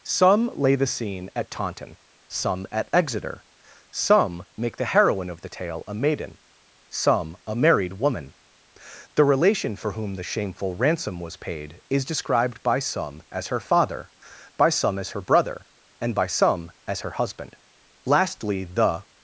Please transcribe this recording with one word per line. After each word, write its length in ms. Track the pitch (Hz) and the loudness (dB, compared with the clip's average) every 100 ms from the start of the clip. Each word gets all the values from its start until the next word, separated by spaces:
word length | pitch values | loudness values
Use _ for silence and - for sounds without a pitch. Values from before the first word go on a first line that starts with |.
Some 460 | - - 185 214 233 | -4 4 6 6 2
lay 180 | - 135 | 2 4
the 140 | 135 135 | 4 2
scene 420 | - 110 95 92 | -2 -4 -6 -6
at 160 | 120 110 | -6 -6
Taunton, 440 | - 98 92 - - _ _ _ | -4 -6 -6 -14 -16 _ _ _
some 380 | - 117 92 95 | -4 -2 -2 -4
at 180 | 110 - | -6 2
Exeter. 540 | 175 151 113 80 - _ _ - - _ | 2 2 -4 -6 -10 _ _ -20 -20 _
Some 540 | - - 208 104 87 - - | -8 4 6 6 -2 -10 -6
make 200 | 117 - | -6 -4
the 200 | 123 196 | 0 4
heroine 320 | 196 98 90 | 4 2 -4
of 120 | 85 | -8
the 80 | 76 | -10
tale 340 | - 87 82 - | -8 -6 -6 -8
a 60 | |
maiden, 460 | 104 143 143 78 - _ _ _ _ _ | -2 0 0 -6 -12 _ _ _ _ _
some 480 | - - 110 80 87 | 0 2 2 -2 -10
a 100 | - | -6
married 380 | 113 151 131 90 | 2 4 4 0
woman. 420 | 95 139 101 69 _ _ _ _ - - - - - | 0 -2 -2 -8 _ _ _ _ -20 -20 -20 -4 2
The 100 | 143 | 4
relation 500 | 135 180 214 131 101 | 6 4 2 -2 -4
for 160 | 107 | -4
whom 220 | 107 104 | -4 -6
the 100 | 95 | -6
shameful 500 | 90 107 104 90 95 | -6 -4 -4 -4 -4
ransom 460 | 90 135 165 - 90 | 0 0 0 -4 -6
was 160 | 85 - | -10 -10
paid 460 | - 80 76 82 _ | -8 -8 -8 -14 _
is 160 | 139 135 | -2 -2
described 560 | 156 - 123 123 120 | -6 0 0 0 -2
by 180 | 120 131 | -2 0
some 440 | - 104 76 71 - | -2 -6 -6 -10 -8
as 180 | 92 - | -8 -4
her 120 | 120 | -6
father, 500 | - 175 120 73 - _ - - - - | 2 2 2 -4 -10 _ -20 -20 -20 2
by 140 | 156 | 2
some 280 | - 110 98 | 4 0 0
as 120 | 95 | -6
her 120 | 101 | -8
brother, 440 | 95 160 113 - - _ _ _ | 2 2 2 -6 -14 _ _ _
and 140 | 120 | -2
by 140 | 104 95 | 0 0
some 440 | - 180 95 82 _ - | 2 2 2 -6 _ -8
as 140 | 98 | -6
her 180 | 92 - | -6 -4
husband. 380 | 117 - 73 - _ _ _ _ - | -4 -4 -14 -16 _ _ _ _ 2
Lastly 580 | 147 185 - 107 98 | 2 2 -2 -2 -2
the 400 | 90 90 107 85 - _ | -2 2 2 0 -10 _